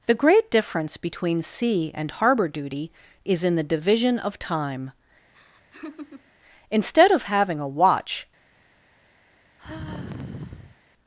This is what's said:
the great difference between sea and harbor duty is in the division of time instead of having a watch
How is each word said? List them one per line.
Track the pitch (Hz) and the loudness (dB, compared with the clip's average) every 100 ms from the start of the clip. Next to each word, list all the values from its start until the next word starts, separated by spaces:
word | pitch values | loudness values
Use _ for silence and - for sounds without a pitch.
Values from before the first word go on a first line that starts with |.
| - | 0
the | |
great | 233 294 415 440 | 2 6 6 4
difference | 220 - 170 156 - | 0 0 -4 -4 -6
between | 170 - 175 170 | -8 -4 -2 -2
sea | 160 - 240 196 160 | -2 -2 0 0 -2
and | - 156 | -6 -8
harbor | - 226 262 170 | 0 2 2 0
duty | 151 143 139 160 _ - _ - | -4 -8 -8 -10 _ -20 _ -2
is | 175 | 0
in | 180 170 | 2 2
the | |
division | 151 160 170 226 247 240 | 0 0 2 2 2 0
of | 202 - | -4 -8
time | - 165 143 131 131 _ _ _ _ _ _ _ _ - 311 311 294 277 _ _ _ - _ | -6 -4 -4 -6 -10 _ _ _ _ _ _ _ _ -16 -16 -14 -18 -20 _ _ _ -20 _
instead | 214 - 311 381 | 0 2 6 6
of | 339 | 6
having | - 202 196 151 | 2 0 0 -2
a | 143 | -6
watch | 143 185 131 - - - _ _ _ _ _ _ _ _ _ _ _ _ _ - 311 311 - - - - - - - - _ _ _ | 2 4 4 -2 -10 -12 _ _ _ _ _ _ _ _ _ _ _ _ _ -16 -12 -12 -10 -12 -12 -12 -12 -14 -16 -20 _ _ _